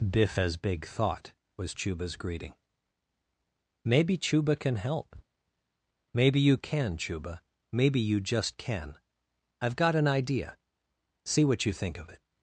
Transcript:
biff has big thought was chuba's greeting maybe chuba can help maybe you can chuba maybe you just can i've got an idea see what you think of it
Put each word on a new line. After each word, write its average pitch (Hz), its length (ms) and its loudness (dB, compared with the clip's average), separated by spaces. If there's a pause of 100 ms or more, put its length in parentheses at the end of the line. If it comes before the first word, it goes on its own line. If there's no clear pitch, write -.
biff 107 280 2
has 87 220 0
big 90 300 -4
thought - 460 -4 (240)
was 92 180 -8
chuba's 87 400 -4
greeting 85 400 -8 (1300)
maybe 165 320 4
chuba 151 420 0
can 127 180 -2
help 123 400 -6 (1000)
maybe 131 240 4
you 139 180 6
can 123 400 -4
chuba 85 440 -8 (320)
maybe 131 260 2
you 104 220 2
just 110 360 -2
can 76 400 -6 (640)
i've 120 160 -2
got 165 200 2
an 151 100 4
idea 135 500 0 (680)
see 151 200 4
what 127 220 2
you 101 60 2
think 87 260 -6
of 76 100 -12
it - 120 -20 (220)